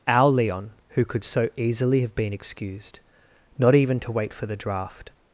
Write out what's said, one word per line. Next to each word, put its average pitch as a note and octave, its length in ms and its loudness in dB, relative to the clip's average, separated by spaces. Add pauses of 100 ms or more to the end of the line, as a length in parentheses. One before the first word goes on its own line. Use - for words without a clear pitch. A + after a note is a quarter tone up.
Our B2+ 220 6
Leon, G#2+ 420 0 (180)
who B2 160 0
could G#2+ 180 -6
so A#2 340 -2
easily B2 460 0
have A#2 140 -6
been G#2 180 -2
excused, - 680 -12 (580)
not B2+ 180 6
even C3 240 4
to A#2 120 -8
wait G#2+ 220 -4
for - 120 -8
the G#2 100 -6
draft." F#2+ 560 -8 (220)